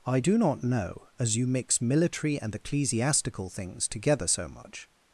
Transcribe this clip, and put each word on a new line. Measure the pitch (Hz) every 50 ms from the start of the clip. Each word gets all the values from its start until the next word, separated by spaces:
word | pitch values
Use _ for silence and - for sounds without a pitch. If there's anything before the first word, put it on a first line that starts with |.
| _
I | 131 127
do | 131 123 170 208
not | 233 226 160 123 - -
know, | 120 127 117 92 87 - - - _ _ -
as | - 107 107
you | 117 127
mix | 123 127 131 120 - - -
military | 123 117 135 156 175 165 - - - 156 147 -
and | 113 107 101
ecclesiastical | 104 _ - - 143 143 120 117 110 117 147 147 - - 123 - - 95 90
things | - - 95 90 - - -
together | - - 110 104 147 151 127 87
so | 80 - - 87
much. | 71 120 120 120 - - - - _ _ _ _ _